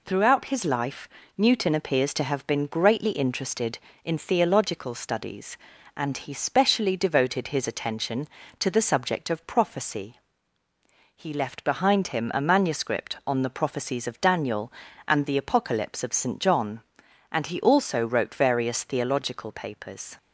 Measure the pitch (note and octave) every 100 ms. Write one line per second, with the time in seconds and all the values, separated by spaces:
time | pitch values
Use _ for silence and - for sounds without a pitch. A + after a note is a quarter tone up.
0 | - F#3+ G#3+ C4+ - C4 E3+ A#2+ B2 -
1 | - - - - A3 B3 F3+ D#3 - C3
2 | C#3 - C3+ C#3+ - D3 C#3+ E3 F#3+ A3+
3 | G#3+ - C3 - C3+ - A#2 - - _
4 | - D#3+ - F3+ E3+ G3+ G#3 E3+ B2+ A#2+
5 | - A2+ G#2 G#2 - - - - - -
6 | C#3+ C3 - C#3 - B3+ C4 - G3+ F#3+
7 | F3+ D3+ B2+ - - C#3 A#2+ - A#2 A2
8 | - A#2 D3+ - - _ F#3+ G3 A3 C3+
9 | - G#2+ - E3 - - G#3+ - - G#2+
10 | G2+ - _ _ _ _ _ _ _ _
11 | _ _ D#3+ D3 C3+ - - C#3 F#3+ G3+
12 | F3+ A#2 A#2 C#3 D3 F#3+ F3+ D3+ - G#2
13 | - - - C3+ C3 - D3 - - B2
14 | A#2+ A#2 F#3 F3+ C3+ G#2+ G#2+ - - -
15 | - D3 C#3+ C#3 - A#3+ - A2 F#2+ -
16 | A#2+ - B2+ - F#3+ D#3 G#2+ A2+ _ _
17 | _ _ _ D#3+ - F3 G#3+ C#4+ - B2
18 | A#2 B2 G2+ - C3+ A#2+ A#2 A#2 - C3
19 | A#2+ C#3 - B2 A2 - G#2 G#2+ - G2
20 | - - _